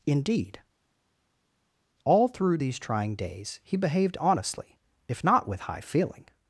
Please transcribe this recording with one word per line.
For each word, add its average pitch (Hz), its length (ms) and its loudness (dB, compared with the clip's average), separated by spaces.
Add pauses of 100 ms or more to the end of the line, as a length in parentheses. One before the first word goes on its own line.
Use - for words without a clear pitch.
Indeed, 143 540 0 (1400)
all 208 240 6
through 185 300 0
these 135 220 -2
trying 107 380 -2
days 98 480 -8
he - 120 -4
behaved 190 440 0
honestly, - 580 -2 (300)
if - 180 -4
not 214 240 2
with 95 140 -6
high 85 180 -8
feeling. - 460 -2 (240)